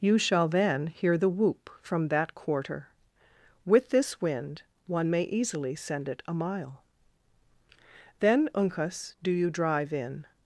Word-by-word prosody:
You 210 Hz, +3 st, +6 dB
shall 180 Hz, -6 st, +4 dB
then 180 Hz, -4 st, +2 dB
hear 170 Hz, +1 st, +1 dB
the 190 Hz, +3 st, +3 dB
whoop 200 Hz, +3 st, 0 dB
from 165 Hz, -3 st, -2 dB
that 155 Hz, +2 st, 0 dB
quarter; 140 Hz, -3 st, -5 dB, 0.8 s
with 235 Hz, +7 st, +6 dB
this 260 Hz, +1 st, +2 dB
wind 145 Hz, -2 st, -4 dB, 0.2 s
one 165 Hz, -2 st, 0 dB
may 170 Hz, 0 st, +2 dB
easily 175 Hz, -, -2 dB
send 145 Hz, -3 st, -6 dB
it 130 Hz, -, -8 dB
a 170 Hz, -, -6 dB
mile. 165 Hz, -5 st, -5 dB, 1.4 s
Then, 245 Hz, +9 st, +5 dB
Uncas, 185 Hz, -3 st, -2 dB
do 185 Hz, -, -2 dB
you 175 Hz, -1 st, +1 dB
drive 155 Hz, -3 st, -1 dB
in 135 Hz, +2 st, -6 dB
170 Hz, 145 wpm, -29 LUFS, 150-195 Hz, 1.4 s, You